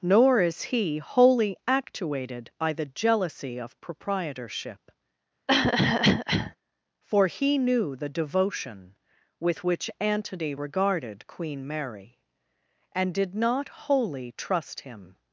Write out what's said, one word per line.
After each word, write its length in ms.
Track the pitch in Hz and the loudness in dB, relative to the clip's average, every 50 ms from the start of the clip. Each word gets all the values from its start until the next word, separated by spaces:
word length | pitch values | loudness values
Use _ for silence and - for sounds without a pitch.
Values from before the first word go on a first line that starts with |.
Nor 400 | - 175 190 220 254 269 254 233 | 4 6 6 8 8 8 6 6
is 220 | 180 170 160 - - | 4 2 0 -4 -6
he 340 | - - 240 208 160 151 | -2 -2 0 0 0 -2
wholly 600 | 151 147 - - 254 247 262 262 240 220 202 196 _ _ | -4 -6 0 6 8 8 8 8 6 2 0 -2 _ _
actuated 840 | - 262 269 - - - - 190 156 147 135 131 120 123 123 120 - _ | 0 0 0 -2 -6 -8 -6 -4 -2 -2 -2 -4 -4 -6 -10 -10 -12 _
by 160 | _ 160 160 151 | _ -2 0 0
the 120 | 151 156 | -2 -4
jealousy 760 | 139 _ - - 226 226 214 190 160 - - - 131 120 123 | -6 _ 0 2 2 4 2 0 -4 -4 -8 -8 -8 -6 -6
of 200 | 117 120 _ _ | -8 -10 _ _
proprietorship, 1120 | - - 160 _ - 202 196 190 175 156 127 131 120 110 - - - 127 101 - _ - _ _ _ _ _ _ _ _ _ _ _ - 269 269 254 247 - - - 233 226 233 226 214 - 220 - - - - - - - _ _ _ _ _ _ _ _ _ | -12 -12 -12 _ -4 -4 -2 -2 -2 -4 -6 -8 -10 -8 -8 -8 -8 -10 -12 -12 _ -20 _ _ _ _ _ _ _ _ _ _ _ 0 2 2 4 2 2 2 2 2 2 4 4 2 2 2 -2 -2 -2 -2 -2 -4 -12 _ _ _ _ _ _ _ _ _
for 260 | _ _ - 202 196 | _ _ 2 2 2
he 320 | 175 - - 277 277 285 277 | 2 2 0 0 2 2 2
knew 380 | 254 247 254 240 202 147 135 | 2 2 2 2 0 0 -4
the 120 | 127 147 143 | -6 -6 -4
devotion 880 | 139 170 156 143 151 185 190 202 - - - 127 107 98 92 92 _ _ _ _ _ _ _ _ _ _ | -2 -4 -4 0 2 0 0 2 -2 -6 -10 -10 -12 -14 -16 -20 _ _ _ _ _ _ _ _ _ _
with 240 | 165 175 160 - - | -2 -2 -2 0 0
which 260 | 180 175 - - - - _ | -2 -2 -2 -4 -10 -6 _
Antony 560 | 208 214 208 208 208 - 202 170 165 151 | -2 -2 0 -2 -4 -6 -8 -6 -4 -6
regarded 760 | 143 135 147 143 - 185 196 196 190 165 131 113 104 110 - | -4 -6 -8 -4 0 0 2 2 0 -2 -4 -6 -10 -12 -16
Queen 380 | - - - 170 156 147 139 131 | -20 -10 -8 -6 -6 -6 -6 -6
Mary, 540 | 139 151 156 147 127 110 101 95 117 _ _ _ _ _ _ _ _ _ _ _ _ _ _ _ _ | -6 -6 -6 -6 -6 -8 -12 -16 -20 _ _ _ _ _ _ _ _ _ _ _ _ _ _ _ _
and 220 | _ 185 190 185 160 | _ -2 -2 -2 0
did 200 | 196 196 180 180 | -2 -2 -2 -2
not 340 | 214 226 233 247 269 277 - | -2 0 0 0 -2 -4 -8
wholly 600 | - - - - 285 269 247 185 143 131 127 120 - | -14 -18 0 2 2 2 2 -2 -4 -6 -8 -10 -10
trust 460 | - - - 196 170 - - - - | -12 -4 -2 -2 -2 -2 -6 -16 -14
him. 340 | - 135 120 104 92 82 90 _ _ _ | -14 -14 -14 -14 -16 -18 -20 _ _ _